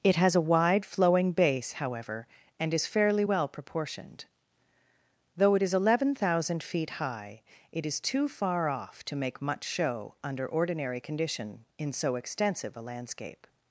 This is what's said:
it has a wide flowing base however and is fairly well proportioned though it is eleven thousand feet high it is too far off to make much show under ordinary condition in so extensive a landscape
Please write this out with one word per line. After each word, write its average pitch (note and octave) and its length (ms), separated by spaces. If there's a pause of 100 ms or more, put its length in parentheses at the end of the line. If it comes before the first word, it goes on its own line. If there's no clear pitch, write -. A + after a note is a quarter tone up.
it F#3+ 120
has F3 200
a F3 60
wide E3 420
flowing F3+ 480
base C#3+ 420
however A#2 540 (320)
and D#3+ 140
is D#3+ 140
fairly G#3 360
well G3 280
proportioned - 760 (1120)
though G3+ 180
it G3 80
is F#3 100
eleven A#3 420
thousand E3+ 500
feet D#3+ 280
high A2 500 (320)
it B2 140
is D3 120
too C#4 300
far F3 400
off - 360
to - 100
make C3+ 260
much C#3+ 240
show A#2+ 580
under C3+ 240
ordinary D#3 540
condition B2 640 (140)
in D3 140
so C3+ 220
extensive D3+ 600
a A#2 40
landscape A#2+ 680 (240)